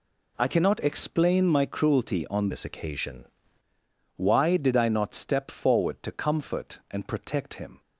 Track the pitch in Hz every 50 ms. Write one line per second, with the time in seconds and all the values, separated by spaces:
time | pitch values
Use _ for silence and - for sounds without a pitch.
0 | _ _ _ _ _ _ _ - 123 135 - 170 165 196 208 - - 147 - -
1 | - - _ 165 170 175 180 185 185 180 156 143 139 131 - - 151 151 147 131
2 | 117 - 107 87 78 - 98 104 101 98 - - - - - - - 78 73 69
3 | - 71 65 62 62 - _ _ _ _ _ _ _ _ _ _ _ _ _ _
4 | _ _ _ - 95 95 110 127 147 170 185 175 139 135 120 123 117 117 110 110
5 | 104 - - - - - 139 135 - - - - - 135 123 107 92 80 - _
6 | - - - - - 151 156 156 139 - - 71 - _ - - _ _ - 101
7 | 98 - 110 104 _ - - 143 - - - - 82 - - - _ _ _